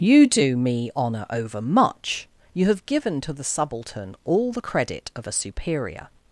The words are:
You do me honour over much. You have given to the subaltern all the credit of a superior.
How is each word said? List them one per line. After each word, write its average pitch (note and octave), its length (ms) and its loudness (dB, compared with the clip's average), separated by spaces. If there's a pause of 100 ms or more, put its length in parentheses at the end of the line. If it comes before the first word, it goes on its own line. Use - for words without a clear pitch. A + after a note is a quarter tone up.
You C#4 220 10
do C3+ 320 2
me A#2+ 400 0
honour A#2 320 -2
over A2+ 320 -6
much. - 640 0 (280)
You F#3 100 2
have G3+ 220 0
given A3 340 -2
to D3+ 120 -8
the C#3 100 -10
subaltern A2+ 720 -6 (100)
all A3+ 260 2
the A#3+ 80 -6
credit - 580 -4
of A#2 100 -10
a G#2 60 -8
superior. A2+ 800 -6 (220)